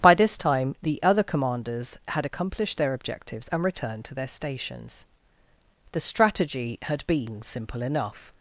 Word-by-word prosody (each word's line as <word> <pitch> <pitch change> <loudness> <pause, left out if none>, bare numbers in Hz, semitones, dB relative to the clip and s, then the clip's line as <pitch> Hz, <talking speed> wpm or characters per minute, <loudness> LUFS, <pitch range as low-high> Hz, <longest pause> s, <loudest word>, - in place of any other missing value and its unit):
By 180 -1 +12
this 215 +1 +5
time 140 -5 +1
the 155 -2 -2
other 200 +3 +6
commanders 125 - -2
had 150 -3 -2
accomplished 190 +8 -3
their 145 -4 +1
objectives 120 -2 -4
and 165 0 -1
returned 115 -12 -3
to 145 - -4
their 130 0 -5
stations. 125 - -1 0.9
The 165 - -2
strategy 150 - +3
had 150 -2 -4
been 115 -11 -2
simple 120 0 +1
enough. 145 +4 -4
140 Hz, 150 wpm, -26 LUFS, 120-175 Hz, 0.9 s, By